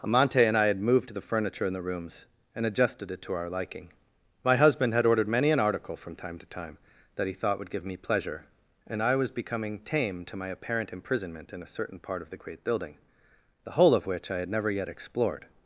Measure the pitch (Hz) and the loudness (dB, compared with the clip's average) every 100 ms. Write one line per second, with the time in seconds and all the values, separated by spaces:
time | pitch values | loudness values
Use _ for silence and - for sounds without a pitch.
0 | 107 123 135 131 113 110 107 98 107 127 | 4 4 4 6 6 6 4 2 4 2
1 | - 101 - 113 107 - 98 92 90 90 | 2 -10 -2 -2 -2 -2 -2 -2 -4 -4
2 | 85 - - _ _ - 113 104 123 - | -6 -14 -20 _ _ -4 -2 4 2 2
3 | 95 92 - 90 87 90 95 - 85 _ | -8 -8 -6 -4 -4 -4 -6 -10 -16 _
4 | _ _ _ _ 127 127 151 - 120 113 | _ _ _ _ 2 6 6 6 2 4
5 | 117 113 104 117 143 147 107 95 - 85 | 6 4 4 2 4 4 2 0 -6 -10
6 | - 82 90 85 - 90 82 73 _ _ | -10 -10 -10 -10 -12 -12 -12 -14 _ _
7 | _ - 95 92 107 98 98 101 92 92 | _ -4 -4 -2 -2 -2 -4 -6 -6 -10
8 | - 104 85 78 - _ _ _ - 110 | -2 -2 -2 -10 -14 _ _ _ -8 -2
9 | 113 135 131 - - 117 107 104 - 156 | 0 0 -2 -4 -6 -6 -6 -8 -4 -2
10 | 113 90 87 98 95 90 - 117 107 92 | -2 -4 -10 -8 -8 -8 -6 -4 -4 -10
11 | - 123 92 80 78 90 82 - 110 95 | -4 -4 -4 -12 -12 -14 -12 -10 -8 -10
12 | - 92 76 90 - 82 - 113 82 73 | -8 -8 -8 -12 -12 -8 -4 -4 -4 -14
13 | _ _ _ _ _ _ - - 175 113 | _ _ _ _ _ _ -6 6 6 6
14 | 95 90 - 92 90 110 107 98 87 85 | 2 -6 -4 -4 -2 -2 -2 -2 -4 -8
15 | - 123 110 73 - _ | -8 0 0 -2 -14 _